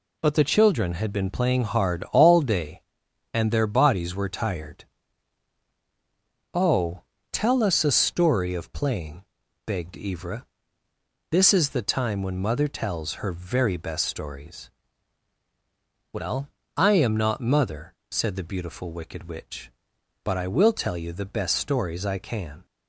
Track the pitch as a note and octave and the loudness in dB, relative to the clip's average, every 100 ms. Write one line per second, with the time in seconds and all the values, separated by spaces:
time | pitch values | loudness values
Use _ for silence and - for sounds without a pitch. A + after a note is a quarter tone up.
0 | _ _ D#3 D3+ C#3+ - A3 C3+ F2+ E2+ | _ _ 2 2 2 6 6 4 0 0
1 | G#2+ G2+ F#2+ - B2 B2+ A2+ A#2 F#2+ E2+ | -2 0 -2 0 2 2 2 2 2 0
2 | F2 B2 E3 F3 C3 F#2+ D2+ - _ _ | 2 6 8 6 2 0 -2 -10 _ _
3 | _ _ _ A#2 A2 A2 A2 A2 C#3+ G2 | _ _ _ 0 2 2 2 4 4 4
4 | F2 F#2 G2 - G#2+ E2+ C#2+ - - _ | -2 -4 -4 -2 -4 -4 -8 -16 -20 _
5 | _ _ _ _ _ _ _ _ _ _ | _ _ _ _ _ _ _ _ _ _
6 | _ _ _ _ _ F3 F#3 A2 E2+ F2+ | _ _ _ _ _ 0 2 4 0 -4
7 | _ _ _ - A3+ B3+ G#3+ - D3+ - | _ _ _ -2 0 2 2 2 2 2
8 | - - E3+ G#2+ F2+ F2+ - - C#3+ G#2+ | 0 2 4 4 0 -4 -6 -4 -2 -2
9 | D#2 D#2+ _ _ _ _ - F#2+ E2 - | -6 -12 _ _ _ _ -6 -4 -6 -8
10 | G2 F2 F2 A2+ - _ _ _ _ _ | -6 -4 -6 -8 -10 _ _ _ _ _
11 | _ _ _ F3+ F#3+ F#3+ D3+ B2 - - | _ _ _ 2 4 4 0 -2 -2 -2
12 | A#2+ G2+ F#2+ F#2 G2+ B2 D3 - G#2 E2+ | -2 -2 -2 -2 -2 0 -2 -2 -4 -4
13 | D#2 - G#2 F2 F2 B2+ B2 F2 E2 D#2+ | -6 -6 -6 -6 -2 0 2 0 -4 -4
14 | - - D2+ C#2 D2+ - - _ _ _ | -6 -6 -8 -10 -14 -18 -20 _ _ _
15 | _ _ _ _ _ _ _ _ _ _ | _ _ _ _ _ _ _ _ _ _
16 | _ G#2+ F2 B2+ C#3+ _ _ - F#3+ G3+ | _ -8 -4 -6 -6 _ _ 0 2 4
17 | A#2+ G#2+ A2 - A#2 D3 G#2 D2+ D#2 _ | 4 2 0 0 2 2 2 -4 -12 _
18 | _ - A2 F#2 E2 F#2+ E2+ - F2 E2 | _ -4 -2 -4 -4 -4 -4 -8 -8 -8
19 | D#2+ E2 E2 D#2+ - - - _ _ _ | -10 -12 -8 -10 -10 -14 -14 _ _ _
20 | _ _ - F#2 F#2 A2+ G#3+ A3 - F2 | _ _ -4 -2 0 2 2 2 -4 -4
21 | E2+ E2+ G2 A2 F#2 - - C#3 F2+ E2+ | -6 -6 -4 -4 -2 -2 -2 -2 -2 -4
22 | G2 F#2+ - A2 E2 D2 _ _ | -4 -4 -4 -6 -6 -12 _ _